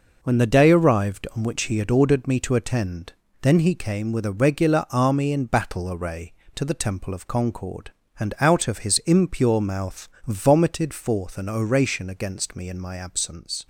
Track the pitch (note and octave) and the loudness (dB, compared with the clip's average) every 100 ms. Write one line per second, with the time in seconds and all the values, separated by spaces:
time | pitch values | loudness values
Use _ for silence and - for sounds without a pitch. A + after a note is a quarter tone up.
0 | _ _ C3 B2 A#2+ C3+ D3+ E3+ D#3+ G#2+ | _ _ 0 2 4 6 8 8 6 4
1 | G2+ G2 - A#2 A2+ - - G#2+ G#2 B2 | 0 -6 -8 -4 -4 -4 -4 -2 2 2
2 | C#3 C#3 C3+ C3 - A#2+ - B2 F#2 F2 | 4 2 0 -4 0 -2 0 -4 -4 -8
3 | E2+ _ _ _ C3 F3 E3 E3+ - G#2 | -14 _ _ _ 4 4 4 0 -4 -4
4 | A2 A2+ G#2 G2 C#3 C#3+ D#3+ D#3 - B2 | -2 -2 -4 2 2 2 2 2 0 0
5 | C3 C#3 C#3+ C#3+ B2 A#2+ - F#2 F2+ F2 | 2 2 0 -2 0 -2 -2 -8 -6 -6
6 | F2 E2 E2+ _ - - D3 D#3+ A2 F#2+ | -6 -8 -12 _ -20 -8 -6 -2 -2 -4
7 | - F#2+ - A#2+ A#2+ - F#2 F#2 - _ | -8 -10 -6 -2 -2 -4 -12 -12 -16 _
8 | _ - G#2 - C#3+ E3+ - G#2 G#2 - | _ -8 -6 2 2 4 0 -6 -4 -2
9 | - F3+ F3 - A#2+ A2 G2+ F#2+ F#2+ - | 2 2 2 0 2 2 0 -4 -8 -10
10 | - _ - G2+ C#3 D3+ E3 - D#3 - | -20 _ -8 0 4 4 4 -2 -8 -6
11 | - G#2+ F2+ - G2 A2 A2 C3 C3 - | -4 -4 -4 -10 -6 -4 0 0 0 -2
12 | F#2 F#2 G2+ F#2 - F#2 F2+ F#2 F#2 F2+ | -8 -8 -8 -8 -10 -10 -10 -10 -10 -12
13 | F2+ - - E2 - - | -8 -8 -8 -10 -12 -12